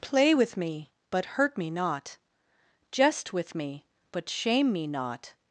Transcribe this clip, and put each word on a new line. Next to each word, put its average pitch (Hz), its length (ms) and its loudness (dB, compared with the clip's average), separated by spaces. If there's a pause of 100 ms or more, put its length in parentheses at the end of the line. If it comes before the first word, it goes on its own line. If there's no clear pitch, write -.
Play 277 320 4
with 262 240 4
me, 160 380 -6 (160)
but 185 260 -2
hurt - 220 2
me 165 120 -2
not: 165 460 -4 (720)
Jest - 440 2
with 175 200 -4
me, 147 300 -8 (280)
but 170 180 -6
shame 254 420 2
me 165 160 -2
not. 127 460 -6 (180)